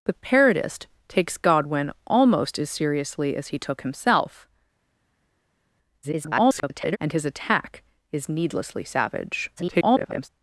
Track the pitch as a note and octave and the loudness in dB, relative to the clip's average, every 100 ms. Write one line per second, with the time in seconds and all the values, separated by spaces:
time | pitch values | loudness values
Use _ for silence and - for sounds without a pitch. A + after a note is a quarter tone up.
0 | - - - B3+ C#4 F#3 - - - _ | -4 -6 2 6 6 4 -2 -8 -18 _
1 | _ - F3 - F3 D#3 D3 D3 C#3+ - | _ -2 -2 0 4 4 2 -2 -2 -6
2 | - A#3 C4 D#3+ C3 - D3 - D3+ D3 | 0 4 6 4 0 -2 -6 -2 -2 0
3 | C#3+ - C#3+ - - C#3+ - C#3 C3 C#3+ | -4 -2 -2 -2 -6 -8 -6 -6 -6 -2
4 | - F#3+ - - _ _ _ _ _ _ | 2 2 0 -10 _ _ _ _ _ _
5 | _ _ _ _ _ _ _ _ _ _ | _ _ _ _ _ _ _ _ _ _
6 | C#3 D#3+ D#3 - B3 - C#3 - - F#3 | -8 -8 -4 2 2 2 -6 -6 -4 -2
7 | D#3 E3 C#3+ - - G3+ - - _ _ | -2 -2 -2 -6 -2 -2 -2 -20 _ _
8 | _ D3+ C#3 D#3 E3+ - - - - C3 | _ -8 -4 -4 -2 -4 -6 -10 -4 -2
9 | G#2+ - - - - - E3+ - - B3+ | -2 -4 -8 -8 -10 -8 -2 0 4 2
10 | - - - _ | 0 -8 -10 _